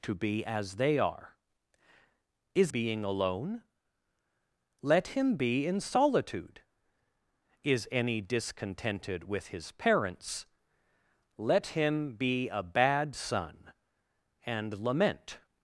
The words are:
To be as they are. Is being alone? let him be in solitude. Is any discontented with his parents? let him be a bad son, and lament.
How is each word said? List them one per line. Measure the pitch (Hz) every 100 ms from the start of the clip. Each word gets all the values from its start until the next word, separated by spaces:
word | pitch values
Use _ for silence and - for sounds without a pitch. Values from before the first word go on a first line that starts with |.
To | -
be | 95 107 107
as | 110 110 98
they | 98 139 147
are. | 92 80 - _ _ _ _ _ _ - _ _ _ _ _
Is | 175 185
being | 123 113 110
alone? | 101 98 92 92 156 233 _ _ _ _ _ _ _ _ _ _ _ _
let | 135 170 - 269
him | 269
be | 190 123 127 151
in | 196
solitude. | - 247 294 214 - 95 - - _ _ _ _ _ _ _ _ _ _
Is | 147 127 -
any | 127 120 110
discontented | 95 120 - - 101 90 113 101 - 90
with | 98 101 -
his | 90 78
parents? | - 233 202 98 87 - - - _ _ _ _ _ _ _ _ -
let | 110 185 -
him | 165 151 151 147
be | 107 127 127 127
a | 101
bad | 87 120 131 143 147
son, | 127 - 107 85 - - _ _ _ _ _ _ _
and | - 113 107 101
lament. | 117 139 196 - - - _ _